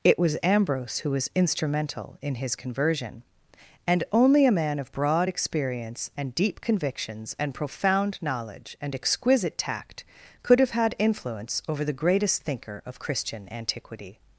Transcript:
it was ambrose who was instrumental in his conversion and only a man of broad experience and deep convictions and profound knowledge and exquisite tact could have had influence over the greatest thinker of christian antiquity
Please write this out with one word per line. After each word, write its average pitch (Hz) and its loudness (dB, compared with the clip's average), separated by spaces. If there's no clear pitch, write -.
it 262 6
was 165 2
ambrose 165 0
who 147 -2
was 135 -2
instrumental 151 0
in 139 -2
his 123 -4
conversion 131 -4
and 175 2
only 269 6
a 247 6
man 151 2
of 135 -8
broad 156 2
experience 123 -4
and 135 -4
deep 185 0
convictions 127 -2
and 143 -4
profound 196 0
knowledge 120 -6
and 143 -4
exquisite 220 2
tact - -8
could 247 8
have 262 4
had 226 0
influence 120 -2
over 147 -2
the 143 0
greatest 185 0
thinker 117 -6
of - -10
christian 107 -6
antiquity 110 -10